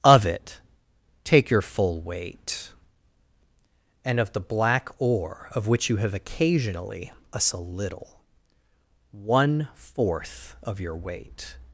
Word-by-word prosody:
"Of 140 -6 +11
it 85 0 -4 0.6
take - - +7
your - - +5
full 85 -5 -1
weight. 85 +1 -7 1.3
And 125 -2 0
of 110 -4 0
the - - -2
black 110 +6 +1
ore 120 -3 -1
of 120 -5 -3
which 120 +1 +3
you 115 - +2
have 105 -1 -1
occasionally 110 - -2 0.2
us - - +5
a - - -8
little, 90 +3 -9 0.9
one 135 +8 +2
fourth - - -4
of 105 -4 -7
your 85 -3 -7
weight 85 -5 -12
105 Hz, 125 wpm, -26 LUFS, 90-120 Hz, 1.3 s, Of